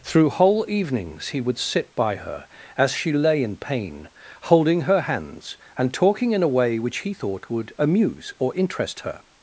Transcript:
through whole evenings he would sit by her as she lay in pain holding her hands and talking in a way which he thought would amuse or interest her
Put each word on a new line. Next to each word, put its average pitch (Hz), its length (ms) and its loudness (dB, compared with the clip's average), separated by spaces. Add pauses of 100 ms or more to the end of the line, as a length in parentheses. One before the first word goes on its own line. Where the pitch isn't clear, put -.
through 156 280 4
whole 208 360 4
evenings 127 600 -4
he 139 120 -4
would 123 180 -2
sit - 360 -4
by 110 200 0
her 85 320 -12 (280)
as 135 180 2
she 160 200 -2
lay 147 300 2
in 104 140 -4
pain 87 520 -8 (340)
holding 165 380 6
her 175 200 2
hands 85 560 -6 (200)
and 127 160 0
talking 208 380 2
in 196 120 2
a 151 100 2
way 120 260 2
which 117 200 -4
he 196 140 -6
thought 98 380 -6
would 113 280 -4
amuse 156 640 0
or 127 160 -2
interest 180 460 -4
her - 220 -8 (200)